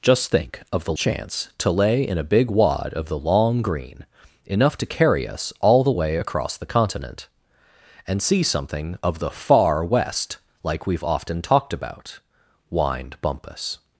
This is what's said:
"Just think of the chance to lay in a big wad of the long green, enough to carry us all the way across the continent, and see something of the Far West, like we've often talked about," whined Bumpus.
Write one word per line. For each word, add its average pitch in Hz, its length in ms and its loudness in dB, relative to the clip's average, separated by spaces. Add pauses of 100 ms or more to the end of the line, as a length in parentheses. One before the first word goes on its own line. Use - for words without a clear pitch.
"Just - 300 2
think - 400 -2
of 90 140 -4
the 82 100 -2
chance - 640 -4
to 95 140 0
lay 107 340 2
in 90 140 -2
a 78 40 -2
big 110 260 4
wad 98 440 2
of 78 140 -6
the 78 100 -4
long 110 460 2
green, 71 420 -6 (400)
enough 117 320 2
to - 80 -2
carry 85 420 2
us - 320 -10
all 120 220 6
the 135 80 2
way 80 280 0
across - 380 -4
the - 100 -12
continent, 90 640 -2 (800)
and 98 160 -2
see 190 220 2
something 76 580 -4
of 85 160 0
the 80 140 -4
Far 85 520 4
West, - 540 -2 (240)
like 78 240 -4
we've 90 180 -4
often 82 380 -2
talked - 320 2
about," - 460 -12 (500)
whined 67 520 -2
Bumpus. - 580 -8 (200)